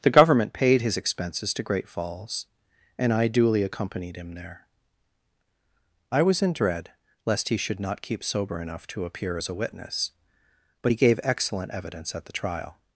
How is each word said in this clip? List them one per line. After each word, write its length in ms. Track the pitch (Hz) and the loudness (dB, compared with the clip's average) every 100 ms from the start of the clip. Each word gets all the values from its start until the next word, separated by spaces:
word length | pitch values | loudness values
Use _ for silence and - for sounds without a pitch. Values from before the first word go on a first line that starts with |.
The 60 | 139 | 8
Government 440 | 147 165 131 104 | 8 8 6 4
paid 280 | - 131 131 | 2 4 6
his 160 | 117 - | 4 -2
expenses 560 | - - 90 - 104 | -4 -4 -6 -6 -6
to 100 | - | -6
Great 240 | 110 95 - | -2 -2 -2
Falls, 600 | - 87 87 107 - - _ _ _ _ - | -8 -6 -8 -10 -12 -12 _ _ _ _ -2
and 160 | 123 | 2
I 140 | 113 117 | 2 4
duly 340 | 120 117 110 | 4 4 4
accompanied 520 | 98 - 95 90 90 | 0 -4 -6 -6 -8
him 180 | 90 85 | -10 -12
there. 340 | 85 87 87 _ _ _ _ _ _ _ _ _ _ _ _ _ _ _ | -12 -14 -16 _ _ _ _ _ _ _ _ _ _ _ _ _ _ _
I 100 | 131 | 2
was 180 | 180 185 | 2 2
in 120 | 190 | 0
dread 380 | 160 101 85 82 _ _ _ | 2 0 0 -8 _ _ _
lest 240 | - 107 - | -2 -2 0
he 80 | 107 | -2
should 220 | - 98 | -2 -4
not 220 | 98 104 | -4 -6
keep 220 | - 110 | -6 -8
sober 360 | - 104 98 85 | -4 -4 -4 -6
enough 280 | 82 82 - | -6 -10 -10
to 180 | - | -8
appear 320 | 87 - 95 87 | -8 -6 -6 -4
as 140 | 82 | -6
a 40 | |
witness, 580 | 90 113 95 82 - - _ _ _ _ _ _ _ | -6 -6 -8 -10 -8 -8 _ _ _ _ _ _ _
but 100 | 123 | -2
he 60 | |
gave 240 | 113 123 113 | 4 4 4
excellent 480 | 131 127 - 98 92 | 0 -2 -4 -4 -6
evidence 420 | 98 87 82 82 | -8 -10 -10 -10
at 120 | 85 | -10
the 80 | - | -10
trial. 440 | - 95 85 76 - _ | -8 -6 -6 -8 -16 _